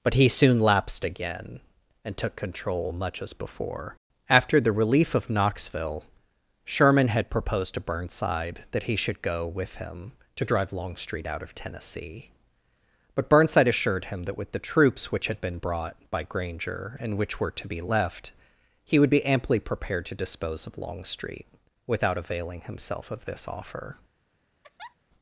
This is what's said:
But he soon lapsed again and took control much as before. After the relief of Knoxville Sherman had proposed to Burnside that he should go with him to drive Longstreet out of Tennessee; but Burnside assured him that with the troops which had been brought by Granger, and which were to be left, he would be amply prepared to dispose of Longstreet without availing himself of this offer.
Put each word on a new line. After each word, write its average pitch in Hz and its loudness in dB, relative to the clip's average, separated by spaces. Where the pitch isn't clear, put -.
But 123 2
he 131 8
soon 123 8
lapsed 104 2
again 90 -8
and 101 -6
took - -4
control 90 -4
much 90 -6
as - -8
before. - -8
After 127 6
the 117 4
relief 113 2
of - 0
Knoxville 92 0
Sherman 139 6
had 107 -2
proposed 104 -2
to 98 -4
Burnside 85 -4
that 113 -2
he 113 -2
should - -4
go 85 -2
with 90 -6
him 87 -12
to 120 -2
drive 98 0
Longstreet 87 -6
out 76 -6
of - -16
Tennessee; - -6
but - -4
Burnside 151 8
assured 101 0
him 92 -8
that 95 -6
with 104 -8
the - -6
troops - 4
which - -2
had 110 -4
been 87 -6
brought 85 -4
by 82 -2
Granger, 90 -6
and 107 -4
which - -4
were 107 0
to - -8
be 82 -6
left, 95 -2
he - 4
would 143 8
be 143 4
amply 131 2
prepared - -4
to - -8
dispose 82 -2
of 85 -12
Longstreet - -8
without 98 0
availing 87 -6
himself - -4
of 113 -8
this 95 -4
offer. - -10